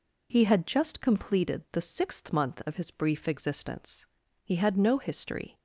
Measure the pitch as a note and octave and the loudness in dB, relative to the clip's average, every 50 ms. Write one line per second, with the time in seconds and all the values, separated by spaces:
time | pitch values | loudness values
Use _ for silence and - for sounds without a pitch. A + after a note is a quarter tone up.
0 | _ _ _ _ _ _ - A#3 A3+ G3 A3 F3+ E3 - - C4 D#4+ - - - | _ _ _ _ _ _ 4 4 6 6 6 4 4 2 0 0 0 0 -4 -2
1 | - C4 G#3+ G3 - - G3+ F#3+ F3 - - E3+ - _ - E3+ - - - - | 2 2 2 2 2 0 2 2 2 2 -2 -6 -6 _ -4 -4 -4 -4 -4 -4
2 | F#4 F#4 - - _ - - D3+ D3 B2 - - - D3+ D#3 - E3+ - _ - | -4 -4 -4 -10 _ -2 0 0 0 0 -4 -6 -8 -8 -6 -6 -8 -8 _ -2
3 | D3+ D#3 D3+ - - E3 D3+ C#3 - D3+ C#3+ - - - B2+ - - - - - | 0 0 0 0 -2 -4 -4 -2 -4 -4 -4 -4 -6 -8 -8 -8 -12 -16 -18 -18
4 | - _ _ _ _ _ _ _ _ - F#3 E3+ G3+ G#3+ F#3+ G3 G3 A3+ C4 C4+ | -18 _ _ _ _ _ _ _ _ -4 -2 0 2 2 2 4 4 4 2 2
5 | - - - - - - - - - - - _ | -2 -6 -8 -6 -8 -8 -8 -8 -8 -12 -14 _